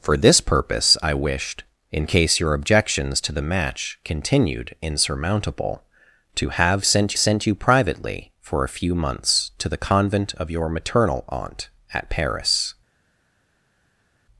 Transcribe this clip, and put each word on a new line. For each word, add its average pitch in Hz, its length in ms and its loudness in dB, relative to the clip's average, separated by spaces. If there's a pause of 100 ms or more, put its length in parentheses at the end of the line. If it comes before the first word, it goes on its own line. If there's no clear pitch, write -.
For 76 160 2
this 107 240 6
purpose - 640 0
I 78 100 0
wished, 69 500 -4 (280)
in 78 160 -2
case 82 320 4
your 78 160 0
objections 71 680 0
to - 100 -6
the 73 100 -4
match 76 640 -4
continued 76 760 0
insurmountable, 76 1000 -2 (520)
to 73 140 -2
have 92 360 2
sent 101 320 2
sent 107 300 2
you 107 80 2
privately 92 840 0
for 71 240 -2
a - 100 -6
few 87 220 -2
months 69 600 -2
to - 100 -6
the - 100 -4
convent 98 580 2
of 80 140 -6
your 82 200 -2
maternal 82 580 0
aunt 50 400 -8 (240)
at - 160 -6
Paris. - 680 -2 (1600)